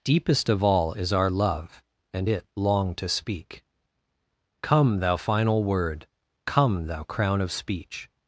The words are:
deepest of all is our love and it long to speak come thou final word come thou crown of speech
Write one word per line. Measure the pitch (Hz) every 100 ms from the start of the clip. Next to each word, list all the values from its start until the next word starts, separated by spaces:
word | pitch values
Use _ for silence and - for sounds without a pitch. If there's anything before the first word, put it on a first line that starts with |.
deepest | - 160 - 143 -
of | 101
all | 101 95 82
is | 80 90
our | 95 95
love | 92 101 80 85 - _ _ _
and | 95 95
it | 101 _
long | 101 101 101 95
to | 85 92
speak | - - 92 - - _ _ _ _ _ _ _ _ _ _
come | - 151 139 101
thou | 90
final | 90 - 107 113 110
word | 101 95 85 78 - _ _ _ -
come | - 135 92 80
thou | 80
crown | - - 101 98
of | 92
speech | - - 92 - - - _